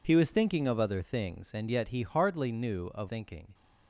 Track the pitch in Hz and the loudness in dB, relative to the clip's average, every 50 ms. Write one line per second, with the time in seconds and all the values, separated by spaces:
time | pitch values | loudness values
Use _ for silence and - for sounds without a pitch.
0 | - - 160 165 165 - - 214 226 208 - 160 143 131 117 110 110 101 101 95 | 4 6 6 6 6 6 4 2 2 2 0 0 0 2 2 2 2 2 2 -2
1 | 90 - - 120 104 90 85 87 90 - - 107 110 110 120 123 110 - 120 123 | -2 -2 -2 -2 -2 -4 -6 -10 -14 -10 -8 -6 -4 -2 0 -2 -2 -2 -2 -4
2 | 117 - - 156 180 202 180 160 135 123 113 113 123 117 101 90 87 - - - | -4 0 0 2 2 2 0 -2 -4 -2 -2 -2 -2 -2 -2 -4 -4 -6 -6 -8
3 | 104 101 113 113 107 - - - 85 98 98 _ _ _ _ _ _ | -8 -6 -8 -10 -8 -10 -14 -16 -16 -18 -20 _ _ _ _ _ _